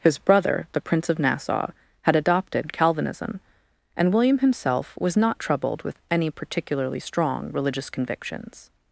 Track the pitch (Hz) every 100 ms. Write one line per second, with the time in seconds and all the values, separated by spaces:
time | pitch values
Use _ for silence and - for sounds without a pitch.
0 | 165 143 - 196 - - 165 185 - 165
1 | 160 160 135 131 - 110 - - _ _
2 | - 156 147 180 - 123 151 - 165 156
3 | 143 - - 190 _ _ _ _ _ -
4 | 180 208 247 269 269 247 - 127 - -
5 | 180 208 226 - - 143 120 113 143 -
6 | _ 170 160 - - - - 139 131 139
7 | - - 151 127 147 147 139 135 - -
8 | 123 - - - - - - _ _